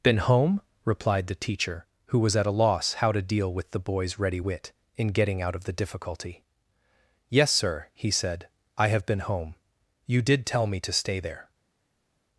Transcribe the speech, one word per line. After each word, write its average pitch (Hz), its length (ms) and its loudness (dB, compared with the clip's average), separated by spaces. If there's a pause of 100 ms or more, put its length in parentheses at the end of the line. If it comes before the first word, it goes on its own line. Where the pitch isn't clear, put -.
"Been 117 140 6
home?" 131 440 4 (220)
replied 98 440 0
the 95 80 -4
teacher, 92 500 -6 (200)
who 123 120 0
was 110 180 2
at 104 100 2
a 104 60 2
loss 101 420 2
how 113 180 2
to 101 100 0
deal 95 300 0
with 92 200 -6
the 107 80 -4
boy's 92 380 -4
ready 92 220 -2
wit 90 340 -6 (240)
in 113 120 -2
getting 101 340 0
out 90 140 -2
of 90 100 -10
the 95 80 -4
difficulty. 87 720 -8 (840)
"Yes, 139 220 4
sir," 82 440 0
he 107 160 -2
said, 87 380 -4 (280)
"I 107 120 4
have 107 180 0
been 101 140 0
home. 85 340 -4 (500)
You 123 160 2
did 131 240 2
tell 117 220 0
me 95 140 -4
to - 120 -6
stay 95 260 -2
there." 82 300 -10 (880)